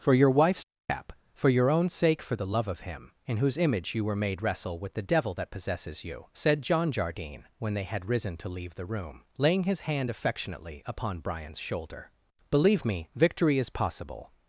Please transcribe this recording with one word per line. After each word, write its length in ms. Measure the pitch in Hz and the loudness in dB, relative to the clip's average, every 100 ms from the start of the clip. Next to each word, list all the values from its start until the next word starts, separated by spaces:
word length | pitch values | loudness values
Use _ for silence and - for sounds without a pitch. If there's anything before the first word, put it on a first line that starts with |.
'For 140 | - | 6
your 160 | 131 139 | 6 8
wife's 320 | 135 165 190 - _ - | 8 4 2 -6 _ -8
cap 240 | 135 - - _ | -8 -8 -20 _
for 140 | - 139 | 2 4
your 200 | 127 127 | 6 4
own 180 | 160 175 | 4 2
sake 360 | - 165 160 | 2 2 2
for 120 | - | -2
the 120 | 117 95 | -4 0
love 200 | 107 107 | 0 -2
of 120 | 87 | -6
Him 320 | 92 82 - _ - | -8 -12 -16 _ -4
in 100 | 110 | 0
whose 180 | 139 | 0
image 380 | 127 170 104 - | 2 2 2 0
you 100 | 113 | -2
were 120 | 104 | 0
made 260 | 101 101 92 | 0 0 0
wrestle 380 | 107 90 95 85 | -2 -2 -4 -6
with 160 | 95 | -6
the 80 | - | -6
devil 320 | 98 160 117 | 0 0 0
that 160 | 90 87 | -6 -8
possesses 520 | 98 - 87 - 78 | -6 -6 -6 -6 -10
you,' 220 | 85 - - | -10 -12 -12
said 300 | - 156 151 | -2 0 0
John 280 | - 165 170 | 0 0 0
Jardine, 540 | 117 85 82 78 73 - _ | -2 -4 -4 -10 -12 -18 _
when 160 | 110 | -4
they 80 | 101 | -2
had 260 | 92 104 92 | -4 -6 -2
risen 260 | 120 - 85 | -2 -2 -6
to 120 | 92 | -8
leave 240 | 90 87 | -8 -8
the 140 | 87 90 | -10 -8
room, 380 | 110 82 69 _ - | -6 -8 -12 _ 0
laying 280 | 147 190 | 2 2
his 160 | 180 196 | 0 -2
hand 280 | - 147 127 | -2 -2 -2
affectionately 760 | 110 - - - 85 85 73 - | -2 -4 -2 -8 -8 -10 -12 -10
upon 340 | - 113 90 | -6 -4 -4
Brian's 400 | 82 82 76 - | -4 -6 -8 -10
shoulder. 520 | - 92 78 76 - _ _ _ _ | -6 -6 -6 -12 -14 _ _ _ _
'Believe 360 | 143 180 208 117 | 4 6 4 2
me, 240 | 90 - | -2 -6
victory 440 | 117 165 - 160 135 | 2 2 4 4 4
is 100 | 123 | 0
possible.' 640 | - 98 - 69 58 - _ | -2 -2 -2 -10 -12 -14 _